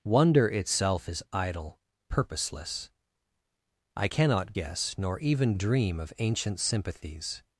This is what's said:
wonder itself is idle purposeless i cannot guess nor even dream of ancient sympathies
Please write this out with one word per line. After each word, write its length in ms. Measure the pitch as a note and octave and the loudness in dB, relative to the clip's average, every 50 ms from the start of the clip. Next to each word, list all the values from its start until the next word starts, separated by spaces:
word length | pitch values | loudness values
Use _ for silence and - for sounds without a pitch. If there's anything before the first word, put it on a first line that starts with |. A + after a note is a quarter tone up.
| _ | _
wonder 440 | G#2 G#2+ C3 D#3 E3+ D#3 D3 A#2 | 4 4 6 6 8 8 6 6
itself 600 | G#2 - G#2 F#2 - - - G2 F#2+ F#2+ F2 - | 4 2 -2 -2 0 0 2 2 2 2 0 -2
is 140 | - E2+ - - _ | -6 -8 -8 -8 _
idle 460 | - F#2+ F#2 F#2 F2 F2 D#2+ D#2 - _ _ _ _ _ _ _ | -4 -4 -2 -2 -4 -6 -8 -10 -14 _ _ _ _ _ _ _
purposeless 800 | - C#3 C3 _ - - - - - - D#2+ - - - - - _ _ _ _ _ _ _ _ _ _ _ _ _ _ _ _ _ _ _ _ _ | -2 -2 -2 _ -4 -6 -6 -6 -6 -10 -10 -8 -10 -10 -10 -14 _ _ _ _ _ _ _ _ _ _ _ _ _ _ _ _ _ _ _ _ _
i 120 | - G2+ | -2 -2
cannot 500 | G2+ - - D#3 D3 B2 F#2+ F#2 - | 0 2 2 4 4 4 2 0 -2
guess 420 | - F#2+ D#2+ D2+ F2 - - - - - | -6 -6 -6 -4 -6 -6 -6 -6 -4 -4
nor 200 | G2 F#2 F2+ G#2+ | -2 -2 -2 -2
even 360 | D#3 D3 D3 C3 C3+ A#2 G#2+ | 0 0 2 2 2 2 2
dream 440 | F#2 G2 G#2 B2 C3+ A2+ F#2+ E2+ D#2+ | 2 2 2 2 2 2 0 0 -4
of 120 | E2 D#2+ - - | -6 -8 -4 -2
ancient 420 | A2+ A2 A2+ - - G#2+ G2+ - | -2 0 0 0 -2 -4 -4 -2
sympathies 840 | - - A#2 G#2+ F#2+ F#2+ F2 - - E2 D#2+ D#2 D#2 - - - _ _ _ | -2 -2 -2 -2 -2 -4 -8 -8 -10 -12 -10 -10 -10 -10 -10 -12 _ _ _